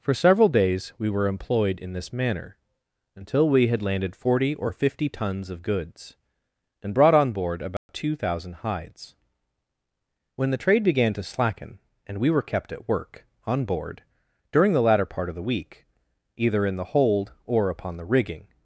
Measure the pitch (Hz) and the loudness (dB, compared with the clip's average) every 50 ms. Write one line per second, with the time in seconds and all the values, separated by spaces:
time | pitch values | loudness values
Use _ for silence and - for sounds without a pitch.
0 | _ - 131 - - 180 190 208 226 190 135 113 95 92 92 95 - - - - | _ -2 -2 4 4 4 6 6 4 4 4 4 4 4 2 -2 -4 -10 -8 -4
1 | 107 107 101 101 101 98 98 95 - - 123 113 107 98 95 90 - 92 92 90 | -4 -2 0 0 0 0 -2 -4 -4 -2 0 2 2 0 -2 -4 -8 -8 -8 -8
2 | 87 - - 123 127 123 104 85 82 90 - _ _ _ _ _ _ _ _ _ | -8 -8 -6 -4 -2 -2 -2 -4 -8 -14 -18 _ _ _ _ _ _ _ _ _
3 | _ _ _ 98 98 - - 139 160 156 139 131 123 117 120 107 101 98 98 95 | _ _ _ -20 -10 -2 2 2 2 4 6 4 4 4 2 -2 -2 -2 -2 -2
4 | 95 90 - _ _ 127 123 123 135 139 151 - - 92 92 _ 139 135 - - | -2 -4 -6 _ _ 0 2 2 0 -2 -2 -4 -6 -6 -4 _ -2 -2 0 -2
5 | 151 143 - - 110 98 95 95 95 92 92 85 87 107 104 95 80 82 - - | -6 -6 -4 -4 -4 -4 -4 -4 -6 -8 -10 -8 -4 -4 -2 -2 -4 -8 -14 -20
6 | - - - _ _ _ _ _ _ _ _ _ _ _ _ _ - 101 101 127 | -20 -20 -20 _ _ _ _ _ _ _ _ _ _ _ _ _ -10 -4 2 4
7 | 143 160 165 151 143 127 104 98 90 87 85 85 78 95 92 98 _ _ - - | 4 6 6 4 2 2 -2 -4 -4 -4 -4 -6 -8 -10 -10 -12 _ _ -14 -6
8 | - 151 151 - - 92 87 85 85 90 87 - - 113 98 90 78 - _ - | -6 -6 -4 -4 -4 -4 -4 -4 -6 -12 -14 -8 -6 -6 -6 -6 -8 -12 _ -20
9 | - - _ _ _ _ _ _ _ _ _ _ _ _ _ _ _ _ _ _ | -20 -20 _ _ _ _ _ _ _ _ _ _ _ _ _ _ _ _ _ _
10 | _ _ _ _ _ _ _ - 131 135 131 127 - 190 202 233 214 190 147 131 | _ _ _ _ _ _ _ -2 -2 -2 -2 0 2 4 4 4 4 2 2 4
11 | 120 110 104 - 95 - - - 123 113 - - - 78 98 - _ _ _ _ | 2 2 0 -2 -8 -8 -2 -2 -2 -2 -2 -4 -14 -18 -18 -20 _ _ _ _
12 | _ - 101 98 113 151 165 147 - - - 98 - - - - - - 110 87 | _ -10 -4 0 0 2 2 0 -2 -2 -4 -4 -4 -6 -12 -10 -4 -2 -2 -2
13 | - _ - - _ _ _ _ _ 107 123 139 127 98 92 78 78 82 - - | -2 _ -20 -20 _ _ _ _ _ -4 -2 -2 -2 -2 -4 -4 -4 -10 -12 -14
14 | _ _ _ _ _ _ _ _ _ _ - 147 185 208 180 135 117 113 110 104 | _ _ _ _ _ _ _ _ _ _ 2 4 4 4 4 4 4 6 4 4
15 | 98 - - - 90 87 80 87 90 117 127 95 85 _ - _ _ _ _ _ | 2 -2 -4 -6 -6 -6 -6 -6 -4 -4 -4 -4 -4 _ -20 _ _ _ _ _
16 | _ _ _ _ _ _ _ - 117 117 104 104 101 98 95 92 90 - - 147 | _ _ _ _ _ _ _ -2 0 0 2 2 0 0 -2 -4 -8 -2 2 2
17 | 135 117 104 101 98 - - _ _ - 123 113 101 95 87 - - 92 85 85 | 4 4 2 0 -2 -6 -12 _ _ -2 0 0 0 0 -2 -4 -8 -10 -10 -10
18 | 85 90 120 131 110 107 82 82 92 _ _ _ _ | -4 0 0 0 2 0 -8 -14 -14 _ _ _ _